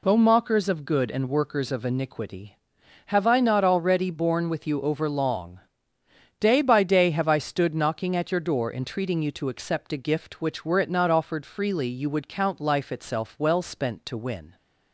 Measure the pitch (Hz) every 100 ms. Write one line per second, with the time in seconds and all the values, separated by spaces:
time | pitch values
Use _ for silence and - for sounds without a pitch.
0 | 190 226 226 226 226 214 185 165 139 147
1 | 127 135 127 147 143 143 131 127 123 127
2 | 131 - 104 95 101 _ _ _ _ -
3 | - 202 202 254 240 208 190 180 170 185
4 | 185 160 165 165 170 165 - 147 147 143
5 | 156 143 135 104 87 90 _ _ _ _
6 | _ _ _ _ 214 262 262 220 185 190
7 | 180 156 156 151 - - 170 160 156 160
8 | 185 180 175 180 160 135 117 127 127 -
9 | 185 165 151 - 135 - - 165 _ 147
10 | 135 156 - - 160 - 156 185 170 180
11 | 180 160 - 156 - - 202 180 123 127
12 | 143 147 139 - 196 170 151 143 - 127
13 | - 113 113 - 151 175 170 - 127 101
14 | - 117 123 98 78 _ _ _ _